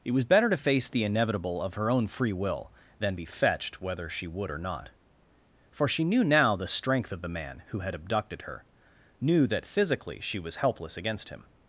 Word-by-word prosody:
It 120 - -4
was 130 0 +2
better 225 - +7
to - - +3
face 135 -3 +3
the 120 -3 0
inevitable 105 -4 -1
of 95 -2 -5
her 110 +2 -1
own 125 -4 +2
free 120 +1 -1
will 95 +1 -4 0.3
than 100 -3 -1
be 85 -2 -9
fetched - - 0
whether 90 -2 -6
she 85 +2 -4
would 95 +4 -6
or 75 - -6
not. 90 +2 -7 0.8
For 145 - 0
she 160 - +4
knew 235 +9 +4
now 145 -8 +6
the 95 -1 -6
strength 130 -7 +1
of 95 - -8
the 90 - -6
man 80 -7 -8
who - - -6
had - - -5
abducted - - -4
her, - - -12 0.6
knew 150 +2 +5
that - - -2
physically 205 -1 -1
she 105 - -3
was 85 -1 -3
helpless - - -1
against 110 -2 -4
him. - - -14
105 Hz, 210 wpm, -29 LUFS, 90-130 Hz, 0.8 s, better